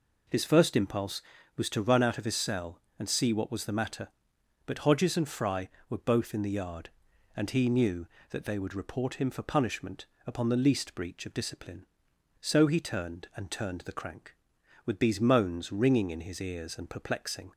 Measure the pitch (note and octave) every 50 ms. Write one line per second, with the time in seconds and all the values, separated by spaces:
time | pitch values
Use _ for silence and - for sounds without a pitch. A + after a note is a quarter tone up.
0 | _ _ _ _ _ _ - A#2 - - D#3 D#3+ E3+ - - A#2+ G2 - - G#2
1 | G2 G2 - - _ - - - - _ _ - A2+ - - A#2+ G2+ A#2 B2+ B2
2 | B2 A#2+ A2 - G#2+ A2+ G2+ - - - G#2+ F#2 E2+ E2+ F2 _ _ _ _ _
3 | G#2 - - - C3+ A#2+ A2 G#2 A2 - A#2 G#2+ - - G#2 G#2+ A2 - - -
4 | G#2+ - _ _ _ _ _ _ _ _ _ _ _ - C3 - - D3 D3+ C3
5 | F#3+ E3+ - F3+ D#3 C#3+ - - A#2+ G2+ F#2+ F#2 F#2 - _ - - _ A#2+ G2+
6 | _ - A#2 A#2+ A2+ - - G#2+ G2+ G2+ G2+ G#2 F#2 F2 E2+ E2 - - _ _
7 | _ _ _ _ _ _ _ A#2+ G#2+ - - C3 B2+ A#2+ B2 B2+ B2 G2+ F2+ F2
8 | E2+ - _ - - _ - - - - G#2+ G2+ F#2+ F#2 G2 G2 F#2 - - B2+
9 | B2 C3 - - C#3 B2+ - - A2 - - D3+ B2+ G#2 - - - F#2 F#2+ -
10 | - _ _ _ _ - - - A#2+ A#2 B2 B2 C3 C#3+ C3 - - - _ -
11 | F2 F2 - - - G#2+ _ - A2 - - _ - - F2+ F2+ - _ _ _
12 | _ _ _ _ _ _ _ _ - - - D3+ D#3 D3 D3+ D#3+ - - - G2
13 | E2+ E2+ E2+ F#2 - - _ - G2+ F2+ - - A2 F#2+ F2+ F2+ - - - -
14 | - F2+ D#2 - _ - _ _ _ _ _ _ _ _ - - _ - G#2 -
15 | B2 A2+ G#2 F#2+ A2+ A#2+ C3 A#2+ G2+ F2+ E2+ F2 E2+ - G2+ G2 A#2+ C3+ C3 A#2
16 | G2+ F2+ D#2+ E2 E2 F#2+ F2 - G2 F#2 F2+ E2+ E2 E2 - - F2 - - -
17 | _ - B2 - _ - - - F#2 F#2 _